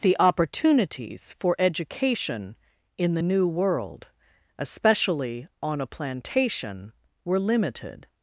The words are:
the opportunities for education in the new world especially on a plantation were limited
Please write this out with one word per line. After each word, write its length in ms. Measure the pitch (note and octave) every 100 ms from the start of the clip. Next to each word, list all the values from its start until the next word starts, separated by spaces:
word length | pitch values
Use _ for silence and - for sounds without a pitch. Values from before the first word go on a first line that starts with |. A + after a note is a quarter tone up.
the 160 | G3 -
opportunities 1160 | F3+ - E3 - D#4+ C#4+ F3+ - A2+ - - -
for 160 | F3+ E3+
education 960 | F#3 E3 D#3+ - C4+ A#3+ - A2+ F#2+ A2 _ _ _ -
in 160 | F3
the 80 | E3
new 260 | E3+ F#3+
world 640 | F3+ E3 F#3+ D3 F#2+ C2+ - _ _ _ _ -
especially 920 | C3+ - A3 G#3+ - D3+ B2+ A#2+ D3+ _
on 200 | D3+ D3
a 60 | C3+
plantation 1040 | - C#3+ B2+ - C4 C4 - A2+ F#2+ G2+ _ _ _
were 140 | E3+ F#3+
limited 680 | G3 A#3 D#3+ - E2 - - _